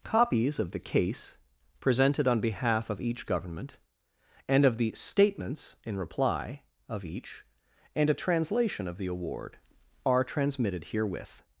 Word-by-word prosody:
Copies 150 - +3
of 100 -6 -1
the - - -5
"case" - - -1 0.4
presented 135 +2 +4
on 120 -3 +4
behalf 115 0 0
of 105 - -3
each 120 0 -3
Government, 85 -3 -4 0.7
and 135 +1 +6
of 125 -4 +5
the 115 -2 0
"statements 200 -8 +1
in 105 -3 -5
reply" 95 -4 -2 0.3
of 100 -3 -5
each, 80 - -10 0.5
and 150 0 +3
a - - +6
translation 175 - 0
of 85 0 -7
the 95 -2 -4
award, 90 -2 -6 0.5
are 130 0 +5
transmitted 130 - -1
herewith. 110 -4 -4
120 Hz, 140 wpm, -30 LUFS, 100-145 Hz, 0.7 s, and